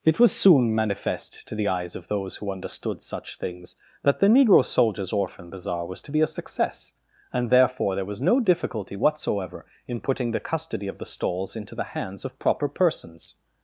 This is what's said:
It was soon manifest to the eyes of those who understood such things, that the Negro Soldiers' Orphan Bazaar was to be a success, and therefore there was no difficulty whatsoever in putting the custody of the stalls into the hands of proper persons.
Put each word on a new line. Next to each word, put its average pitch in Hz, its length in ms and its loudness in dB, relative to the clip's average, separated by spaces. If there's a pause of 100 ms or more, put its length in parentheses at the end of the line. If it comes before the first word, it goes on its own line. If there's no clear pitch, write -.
It 156 160 2
was 240 160 6
soon 127 400 6
manifest 104 760 -2
to 107 60 -6
the 104 120 0
eyes 90 260 -2
of 90 140 -10
those 98 300 -2
who 98 160 -4
understood 92 480 -2
such - 360 -10
things, 90 380 -8 (280)
that 139 180 2
the 196 60 4
Negro 214 360 6
Soldiers' 107 480 0
Orphan 95 380 -2
Bazaar 87 360 -4
was 90 180 -8
to 139 80 -10
be 151 100 0
a 151 60 2
success, - 680 -6 (400)
and 123 160 -2
therefore 120 460 2
there 98 140 -4
was 104 120 -6
no 214 180 2
difficulty 147 560 -2
whatsoever 98 680 -2 (220)
in 120 120 -6
putting 123 320 -2
the 110 80 -2
custody 104 480 -4
of 95 120 -8
the 101 100 -10
stalls 95 480 -4
into 110 180 -8
the 113 160 -6
hands 98 320 -6
of - 160 -8
proper 139 300 0
persons. - 680 -2 (280)